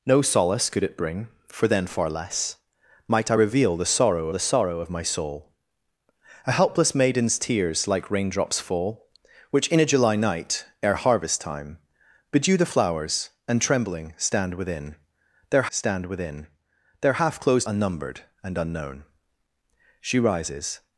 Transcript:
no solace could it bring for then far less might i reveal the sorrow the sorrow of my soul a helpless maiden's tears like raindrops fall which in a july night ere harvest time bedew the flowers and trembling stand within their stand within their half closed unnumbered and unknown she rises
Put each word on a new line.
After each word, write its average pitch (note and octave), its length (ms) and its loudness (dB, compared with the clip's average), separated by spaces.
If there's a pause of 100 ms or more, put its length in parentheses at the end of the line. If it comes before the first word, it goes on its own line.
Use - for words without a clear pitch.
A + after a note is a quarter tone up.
no C3+ 180 6
solace G2+ 480 2
could F#2+ 120 0
it - 140 -4
bring F2 300 -4 (200)
for - 200 0
then G2+ 180 2
far F2 240 -2
less - 460 -6 (520)
might A2+ 220 2
i A#2 60 4
reveal A2 420 4
the F2 100 -2
sorrow E2+ 440 2
the F#2 100 -4
sorrow F2+ 420 0
of E2+ 100 -8
my E2+ 140 -4
soul D2+ 480 -6 (960)
a B2+ 40 0
helpless E3+ 440 2
maiden's B2+ 420 2
tears F#2 500 0
like F#2+ 220 -2
raindrops G2 500 -2
fall F#2+ 460 -4 (460)
which C#3+ 160 2
in E3 120 4
a D#3 60 6
july B2+ 300 4
night G2 500 -2 (160)
ere G2+ 140 2
harvest G2+ 440 0
time D2 380 -10 (540)
bedew F3+ 260 4
the E3+ 80 2
flowers E2+ 640 -2 (180)
and A#2+ 140 2
trembling F2+ 560 -2
stand F#2 380 -2
within D#2+ 400 -6 (560)
their C3+ 180 2
stand F#2+ 380 -4
within E2 400 -8 (560)
their C3+ 180 2
half D#3+ 220 0
closed B2+ 280 2
unnumbered F#2 560 -4 (200)
and F#2 160 -6
unknown D#2 460 -6 (960)
she - 220 0
rises E2 580 -2 (200)